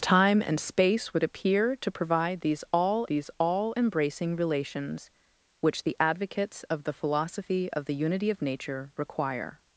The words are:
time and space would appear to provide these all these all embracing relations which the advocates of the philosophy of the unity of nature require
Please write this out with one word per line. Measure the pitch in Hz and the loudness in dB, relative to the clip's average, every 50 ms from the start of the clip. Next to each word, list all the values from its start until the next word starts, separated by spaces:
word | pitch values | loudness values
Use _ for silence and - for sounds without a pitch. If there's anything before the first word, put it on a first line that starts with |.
time | - - 185 185 190 202 208 208 | 4 6 6 6 8 6 6 4
and | - - 156 - | 2 2 -2 -2
space | - - - - 185 185 214 226 - - - | -2 -2 2 4 4 4 4 0 -2 -2 0
would | 160 165 | 0 0
appear | 156 - - - 190 190 202 220 240 269 | 0 -2 -2 0 2 2 2 2 0 -2
to | - - 196 | -2 -4 -6
provide | - - 170 165 165 165 165 175 185 175 | -4 -4 0 2 2 2 2 0 -4 -2
these | - 156 151 - - _ - | -2 -2 -2 -2 -2 _ 2
all | 170 180 190 208 226 233 | 2 2 2 2 0 0
these | - - 147 143 - - _ | 0 -2 -2 -2 -6 -2 _
all | 165 170 180 196 214 226 226 | 0 2 2 0 -2 -2 0
embracing | 240 247 226 180 160 147 147 - - 175 170 170 | 0 0 2 2 2 0 0 0 -2 -4 -2 0
relations | 165 170 165 151 139 139 - - 143 143 143 156 156 - - _ _ _ _ _ _ _ _ _ _ | 0 0 0 0 0 -2 -4 -6 -6 -6 -4 -6 -8 -10 -16 _ _ _ _ _ _ _ _ _ _
which | - 160 - - | 0 0 0 2
the | - - - _ | -4 -4 0 _
advocates | 156 160 160 175 202 190 - 202 202 208 - - - | 2 2 2 0 -4 -6 -2 -4 -4 -4 -6 -18 -6
of | _ 160 151 147 | _ -6 -4 -4
the | 156 | -6
philosophy | 147 - - 147 147 147 160 165 - - - - 185 185 180 - | -6 -4 -2 0 0 0 0 -2 -6 -10 -4 -2 -2 -2 -2 -2
of | - 151 143 | -4 -6 -4
the | - 143 | -4 -2
unity | 139 151 160 180 190 208 214 | 0 0 0 0 0 0 -2
of | 208 - | -2 -2
nature | 147 139 131 - - - 135 135 135 139 _ | -2 -4 -4 -4 -6 -6 -6 -6 -8 -10 _
require | - 147 - - - 143 135 131 120 87 - 151 _ _ _ _ | -8 -8 -6 -4 -4 -2 -2 -2 -4 -6 -8 -10 _ _ _ _